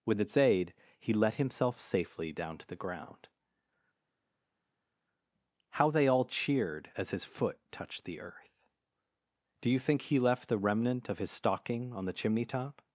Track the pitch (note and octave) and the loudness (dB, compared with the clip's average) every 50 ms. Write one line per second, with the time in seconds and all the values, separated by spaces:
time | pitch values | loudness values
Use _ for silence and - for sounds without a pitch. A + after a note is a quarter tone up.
0 | _ A#2 A2 G2+ G#2 - - C#3+ C#3 B2+ G#2 F#2 F2+ - - _ - _ _ _ | _ 0 0 0 0 0 4 4 6 6 6 4 2 -2 -6 _ -20 _ _ _
1 | - - A2+ G#2 A2 G#2+ - - C#3+ B2+ - - C3 B2 A#2+ - - - - F#2+ | -2 0 2 4 2 2 2 -2 -4 -4 0 0 0 0 0 -4 -6 -2 -2 -2
2 | E2+ - - - E2 D#2+ D2+ - E2+ E2 D#2+ D2 - - - - - F#2 F2 D#2+ | -2 -2 -6 -8 -8 -6 -6 -6 -8 -8 -8 -12 -12 -14 -12 -10 -8 -8 -8 -8
3 | D2+ - - _ - _ _ _ _ _ _ _ _ _ _ _ _ _ _ _ | -10 -14 -18 _ -20 _ _ _ _ _ _ _ _ _ _ _ _ _ _ _
4 | _ _ _ _ _ _ _ _ _ _ _ _ _ _ _ _ _ _ _ _ | _ _ _ _ _ _ _ _ _ _ _ _ _ _ _ _ _ _ _ _
5 | _ _ _ _ _ _ _ _ _ _ _ _ _ _ - - C#3+ D#3 D3+ D#3 | _ _ _ _ _ _ _ _ _ _ _ _ _ _ 2 2 2 4 6 4
6 | C#3+ C3+ C3 B2+ B2 - - - - - C#3+ C3 G#2+ E2 D2+ D#2 - - _ - | 4 6 6 4 2 0 -4 -6 -2 0 0 0 0 -2 -4 -8 -10 -10 _ -6
7 | F#2+ - - F#2 - - - - B2 F#2 - _ _ _ - - E2 - - - | -4 -4 -4 -6 -6 -10 -4 -2 -2 -2 -2 _ _ _ -12 -12 -10 -10 -10 -12
8 | _ - E2+ - - - - - - _ _ _ _ _ _ _ _ _ _ _ | _ -10 -10 -10 -10 -14 -14 -18 -20 _ _ _ _ _ _ _ _ _ _ _
9 | _ _ _ _ _ _ _ _ _ _ _ _ - A#2+ B2+ C3 - - D3+ C3+ | _ _ _ _ _ _ _ _ _ _ _ _ 0 2 2 2 2 0 0 0
10 | - - D3 C3+ B2 B2 B2 - - - A#2 G2+ G2 G2+ G#2 A2 A#2 B2 B2+ B2 | 0 0 0 4 4 4 2 2 0 -2 -2 2 2 2 2 2 2 0 0 -2
11 | - - G2 - G2+ - - - - A2 F#2+ F#2 _ - A#2+ A#2 B2 B2 A#2+ F#2+ | -4 -6 -4 -4 -4 -6 -6 -2 0 0 0 0 _ -6 -6 -4 -6 -8 -6 -4
12 | F#2+ F#2 F2 - - A2 A2 A2+ A#2+ - - C3 B2+ C#3 - - _ _ | -4 -4 -4 -2 0 0 0 0 0 -2 -4 -6 -6 -8 -12 -18 _ _